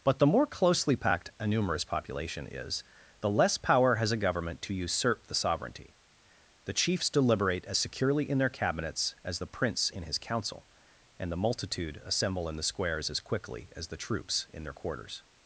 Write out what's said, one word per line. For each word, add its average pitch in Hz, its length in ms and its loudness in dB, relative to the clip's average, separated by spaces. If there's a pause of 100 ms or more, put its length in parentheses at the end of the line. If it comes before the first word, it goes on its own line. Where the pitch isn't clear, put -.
But 135 160 4
the 143 80 8
more 240 200 6
closely 175 480 4
packed - 340 0 (100)
a 113 60 -4
numerous 104 380 2
population 76 640 -4
is, 64 360 -8 (380)
the 104 80 2
less 127 300 4
power 127 360 4
has 110 160 2
a 113 60 0
government 87 460 0
to 101 100 -4
usurp 95 540 0
the - 80 -8
sovereignty; - 600 -4 (720)
the - 80 -4
chiefs - 380 0
deliberate 104 560 4
as 101 100 -2
securely 139 560 0
in 139 80 2
their 131 100 2
cabinets 80 760 -2
as 90 160 -6
the 90 80 -4
prince - 420 -2
in 92 140 -8
his 80 160 -6
council, - 480 -6 (520)
and 87 140 -4
the 85 100 -2
multitude 98 600 -4
assemble 95 420 -2
in 80 120 -6
the 78 100 -4
squares 82 400 -2
as - 120 -6
quickly - 540 -6
as 85 140 -10
the 80 80 -8
troops - 560 -4
in 80 120 -10
their 69 100 -10
quarters. - 480 -10 (220)